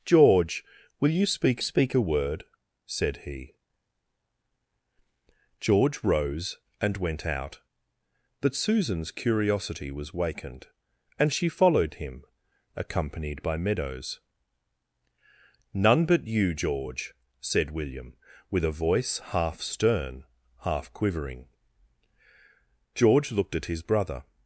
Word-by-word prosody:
"George, 95 - +7 0.4
will 145 +2 +4
you 185 +5 +3
speak 130 -11 +1
speak 130 0 +1
a 130 - +6
word?" 75 -8 -1 0.4
said - - -2
he. 65 -3 -12 2.1
George - - +3
rose 75 +4 0 0.2
and 105 -1 0
went 85 -3 -4
out; 70 -3 -5 0.8
but 140 -1 +1
Susan's 140 - 0
curiosity 105 - -1
was 75 +5 -9
wakened, 80 -7 -5 0.5
and 150 0 +3
she 170 +4 +1
followed 160 - +4
him, 65 -6 -11 0.5
accompanied 75 -1 -5
by 80 -1 -2
Meadows. 70 -9 -4 1.5
"None 110 +12 +5
but 175 -5 +3
you, 105 -6 +1
George," 65 -4 -4 0.3
said 75 - 0
William, 65 -5 -8 0.3
with 90 -3 0
a 80 0 -1
voice 80 - +1
half 80 -2 -3
stern, 70 - 0 0.4
half - - -3
quivering. 70 -11 -4 1.5
George 125 +3 +5
looked 100 -1 -1
at - - -4
his 80 -1 -4
brother. 105 +2 -1
85 Hz, 110 wpm, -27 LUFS, 75-110 Hz, 2.1 s, George